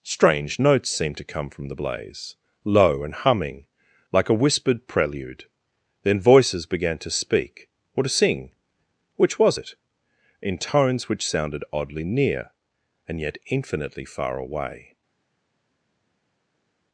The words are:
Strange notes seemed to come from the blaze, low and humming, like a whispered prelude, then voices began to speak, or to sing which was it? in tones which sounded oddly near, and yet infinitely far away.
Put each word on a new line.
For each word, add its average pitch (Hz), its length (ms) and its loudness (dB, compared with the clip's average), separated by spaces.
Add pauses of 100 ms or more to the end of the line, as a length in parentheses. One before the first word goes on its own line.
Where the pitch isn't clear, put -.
Strange 76 540 2
notes 135 320 4
seemed 76 280 -4
to 80 60 -12
come 73 260 -8
from 69 180 -12
the 67 80 -10
blaze, 62 640 -10 (260)
low 92 400 4
and 76 100 -8
humming, 78 520 -2 (480)
like 95 160 2
a 117 60 6
whispered 127 520 0
prelude, 73 580 -2 (580)
then 101 180 2
voices 117 460 6
began 85 320 -2
to 82 120 -12
speak, - 580 -2 (260)
or 131 80 -2
to 135 60 -2
sing 78 420 -2 (640)
which - 240 2
was 208 180 4
it? - 220 -12 (680)
in 95 160 -4
tones 131 500 0
which 107 180 -4
sounded 76 360 -4 (100)
oddly 76 300 -6
near, 92 480 -2 (560)
and 82 140 -6
yet 73 260 -6
infinitely 76 580 -6
far 65 320 -6
away. 67 600 -10 (2000)